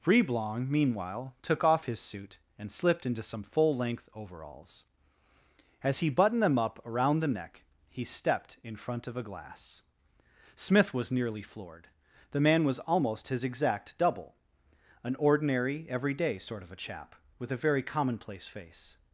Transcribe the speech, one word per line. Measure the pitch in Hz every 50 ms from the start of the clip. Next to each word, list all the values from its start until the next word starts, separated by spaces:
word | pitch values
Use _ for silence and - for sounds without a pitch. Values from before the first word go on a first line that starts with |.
| -
Reblong | 170 208 247 214 135 120 113 107 107 107 120 127 131
meanwhile | 143 151 147 135 117 104 90 90 98 113 131 135 - _
took | - - 160 - -
off | 160 160 156 -
his | - 117 -
suit | - - - 98 98 - - - _ _ _ -
and | 104 104
slipped | - - - 175 165 170 -
into | 127 120 113
some | 110 - - 110 101
full | - - 156 156 160 143
length | 123 123 120 120 - - - -
overalls. | 110 107 87 90 82 78 73 69 67 80 - - - - _ _ _ _ _ _ _ _ _ _ _ _ _ _ _ _ _ _ _ -
As | 139 135 -
he | 170 156
buttoned | 127 175 190 214 226 233
them | 214 175 139 123
up | 113 113 - - _
around | 120 113 120 127 143 151 160
the | 160 147
neck | 120 95 85 - - - _ _ _ _ _ _
he | - 127 120
stepped | - - - - 170 127 104 - - - _ -
in | 113 110
front | 101 - - 120 120 - 139
of | 117
a | 127
glass. | 117 104 98 82 78 - - - - - - - _ _ _ _ _ _ _ _ _ _ _ _ - - _
Smith | - - - 190 208 196 - -
was | 127 117 -
nearly | 127 127 123 117 107 107
floored. | 95 - - 113 98 87 80 82 - - _ _ _ _ _ - - _
The | - 143
man | 147 151 160 165 160
was | 139 127 -
almost | - - 170 185 143 117 110 - - -
his | 135 120 123
exact | 127 120 113 147 127 107 101 - - - -
double; | 170 175 117 101 78 - _ _ _ _ _ _ _ _ _ _ _ _ - _ -
an | 120 131
ordinary, | - 151 147 147 147 151 143 131 123 123 131 143 156 160 156
everyday | 127 123 131 143 139 143 170 151 104 92
sort | - - 113 101
of | 92 82
a | 92
chap, | - - - 98 80 71 - - - _ - _ _
with | 127 117
a | 131 120
very | - 156 143 135
commonplace | 131 - - 151 139 127 117 104 - - 101 92 - -
face. | - 104 87 85 - - - - - _ _ _